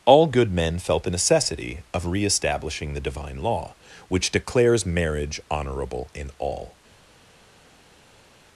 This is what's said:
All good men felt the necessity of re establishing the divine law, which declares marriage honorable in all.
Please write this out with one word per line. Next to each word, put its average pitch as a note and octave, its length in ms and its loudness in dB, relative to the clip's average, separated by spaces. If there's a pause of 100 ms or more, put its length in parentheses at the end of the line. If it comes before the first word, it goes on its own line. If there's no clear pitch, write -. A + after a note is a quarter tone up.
All D3 220 10
good B2 260 2
men E2 280 0
felt - 240 0
the - 80 -4
necessity F2+ 720 0 (100)
of F2 140 -4
re F#2 180 -2
establishing D2+ 720 -4
the C#2+ 80 -6
divine C#2 380 -8
law, F#2 360 -4 (340)
which F#2 220 0
declares A#2 540 2
marriage D#2 640 -2
honorable C2 640 -6
in C#2+ 240 -12
all. - 400 -8 (1800)